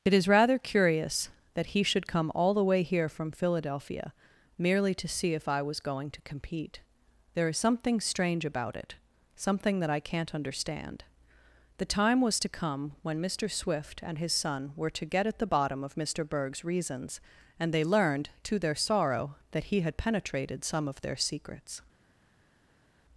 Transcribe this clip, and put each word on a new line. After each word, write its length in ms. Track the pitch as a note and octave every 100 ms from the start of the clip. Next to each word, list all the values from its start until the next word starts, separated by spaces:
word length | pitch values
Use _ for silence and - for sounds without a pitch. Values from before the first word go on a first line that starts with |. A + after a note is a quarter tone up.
It 120 | G3
is 120 | F#3+ F3+
rather 300 | G3+ A#3+ C4
curious 720 | - G#3 F3+ D#3 D#3 - - - _
that 240 | - E3 G3+
he 60 |
should 240 | G3 G3 -
come 240 | E3+ D#3+
all 220 | - F3+
the 80 | G#3
way 180 | F#3+ F#3+
here 260 | F3 F3+ D#3
from 220 | - D#3+
Philadelphia, 840 | - F3 E3+ D3+ C#3 - - - - _ _ _ -
merely 380 | F3 G3 G3
to 120 | F#3 E3+
see 280 | - F3+
if 120 | D#3 -
I 140 | C#3+
was 180 | C#3+ D3+
going 300 | D3 C3+ C#3+
to 120 | -
compete. 580 | - C#3+ - E3 D3 - _ _ _ _ _
There 120 | F3 E3
is 120 | D#3
something 420 | A3 A#3+ B3 A#3
strange 460 | - - F3+ E3+
about 320 | D3+ B2+ A#2 -
it, 180 | - - _ _ _
something 460 | - - G3 G#3+ G3
that 100 | D#3+
I 80 | D3
can't 380 | - E3+ E3 D#3
understand." 680 | C#3 - - D3 - - - _ - - - - _ -
The 60 |
time 360 | F#3+ - G#3 B3+
was 200 | B3 -
to 80 | G3
come 440 | - E3 C#3 D3 -
when 180 | E3 D#3
Mister 280 | F#3 - G#3+
Swift 520 | - - D3+ C#3+ -
and 160 | E3+ D3+
his 140 | E3+
son 400 | - E3 C#3 C#3
were 160 | D3+ D#3+
to 140 | -
get 240 | D#3 F#3 G#3+
at 100 | -
the 80 |
bottom 400 | G3+ D3 C#3 C3+
of 100 | C#3
Mister 300 | - D3+ -
Berg's 400 | D3+ D3+ C3+ C3
reasons, 560 | E3+ F3+ E3 B2+ E3+ - - - - -
and 120 | E3
they 120 | D#3+
learned 460 | D#3 G#3+ F3 C#3+ D3 -
to 140 | - G#3
their 160 | E3
sorrow 640 | D3 - G#3 D3+ A#2+ C#3+ - _
that 140 | D#3+
he 160 | - G3+
had 180 | E3 -
penetrated 680 | A3+ G#3 - C#3 C#3 C3
some 240 | - D#3+ D3
of 120 | -
their 140 | C3+ C3
secrets. 680 | - D3 - - - - - _ _ _ _ _ _ _ _ _ _ _ _